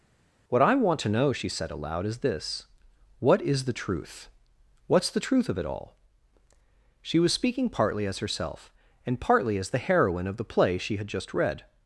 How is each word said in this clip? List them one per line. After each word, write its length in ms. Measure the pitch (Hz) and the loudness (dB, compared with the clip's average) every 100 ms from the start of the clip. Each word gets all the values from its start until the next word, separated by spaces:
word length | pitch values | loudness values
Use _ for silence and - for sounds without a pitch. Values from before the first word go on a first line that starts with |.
| _ _ _ _ _ | _ _ _ _ _
"What 140 | 123 | 4
I 120 | 151 | 4
want 260 | 269 208 160 | 4 2 2
to 80 | 110 | 0
know," 240 | 107 143 | 2 2
she 160 | 120 92 | 0 -6
said 220 | - 85 | -6 -6
aloud, 340 | 78 76 82 | -6 -4 -4
"is 140 | 101 120 | -4 -2
this: 480 | 139 80 - - - _ - _ _ _ | -4 -4 -8 -10 -14 _ -20 _ _ _
What 220 | 123 196 | 4 4
is 240 | - 139 | 4 -2
the 80 | 127 | -2
truth? 560 | - - 87 - - - _ _ _ _ _ - | -4 -4 -4 -6 -18 -20 _ _ _ _ _ 2
What's 240 | 165 - | 2 2
the 80 | 214 | -4
truth 300 | - 262 233 | 2 0 2
of 100 | 92 | -2
it 60 | |
all?" 320 | 73 55 - _ _ _ _ _ _ _ _ _ _ _ | -4 -6 -10 _ _ _ _ _ _ _ _ _ _ _
She 180 | - 165 | -2 2
was 140 | 170 | 2
speaking 360 | - 247 240 247 | 2 -2 0 -4
partly 380 | - 104 104 101 | 0 0 0 -4
as 120 | - | -4
herself, 540 | 104 - 80 - - _ _ _ | -6 -4 -6 -8 -18 _ _ _
and 140 | - 123 | -6 -4
partly 380 | - 240 117 101 | 2 2 2 -2
as 140 | 92 | -2
the 140 | - | -4
heroine 420 | - 180 110 87 92 | 2 2 4 2 -4
of 100 | 98 | -4
the 80 | |
play 320 | 107 - 123 90 | -4 2 2 2
she 180 | - | -2
had 140 | 101 104 | -4 -4
just 240 | 95 - | -6 -4
read. 320 | 180 139 78 - _ | -2 -2 -4 -12 _